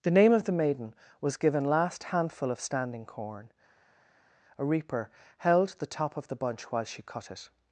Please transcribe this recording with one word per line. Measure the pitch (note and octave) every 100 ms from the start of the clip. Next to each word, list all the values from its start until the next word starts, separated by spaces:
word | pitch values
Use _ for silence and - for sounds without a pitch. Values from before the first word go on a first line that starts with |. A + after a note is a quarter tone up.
The | F3
name | F3+ G#3+
of | A#3
the | G3
Maiden | F3 D3+ C3+ A2+ - - -
was | D3 -
given | D#3 C#3+
last | C#3 D3+ F3 -
handful | - F3+ E3 - C3
of | B2
standing | - C3+ B2+ A#2
corn; | A2 - G#2+ G#2 A2+ _ _ _ _ _ _ _ _ _ _ -
a | C#3
reaper | D#3+ D3+ B2 A2 - - _
held | F3 F3 F#3+
the | - C#3+
top | - D3+ -
of | -
the | B2
bunch | B2 A2+ -
while | A#2
she | A2 -
cut | - A#2 -
it. | F#2+ - _ _